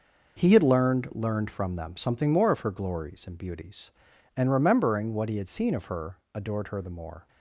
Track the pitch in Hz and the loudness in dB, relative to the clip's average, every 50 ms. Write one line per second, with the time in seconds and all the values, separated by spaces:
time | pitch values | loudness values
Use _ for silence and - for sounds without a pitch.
0 | _ _ _ _ _ _ _ - - 180 208 220 170 131 127 127 127 127 127 127 | _ _ _ _ _ _ _ 2 4 6 8 8 8 8 6 6 4 4 2 0
1 | 120 - - 117 110 113 110 110 107 98 - - 98 90 90 85 82 85 90 - | -2 -4 -6 -4 -2 -2 0 0 -2 -4 -2 -4 -2 -2 -2 -4 -6 -8 -8 -4
2 | - 127 120 117 151 147 151 175 220 220 156 - - 110 95 - 98 92 87 82 | -2 -4 -2 0 0 2 4 4 4 4 2 0 -2 -6 -4 -4 -4 -4 -4 -4
3 | 78 76 - - - 92 90 85 92 90 85 - - 107 - - - - _ _ | -6 -8 -10 -10 -10 -10 -10 -10 -8 -8 -8 -10 -12 -12 -12 -14 -14 -14 _ _
4 | _ _ _ _ _ _ _ 127 127 131 135 131 143 180 233 262 175 120 107 104 | _ _ _ _ _ _ _ 0 0 2 4 4 4 4 4 4 4 2 2 2
5 | 107 113 110 107 110 110 107 104 98 - - - 226 240 170 101 - - 95 85 | -2 -2 -2 -2 -2 -2 -2 -4 -4 -4 -4 -2 -2 -2 -2 -2 -4 -6 -6 -6
6 | 78 80 90 _ _ _ _ 110 98 107 104 104 98 - - 98 90 90 87 85 | -6 -8 -10 _ _ _ _ -8 -6 -4 -4 -4 -4 -4 -6 -6 -6 -8 -10 -10
7 | 82 82 82 92 - _ _ _ | -10 -12 -14 -16 -20 _ _ _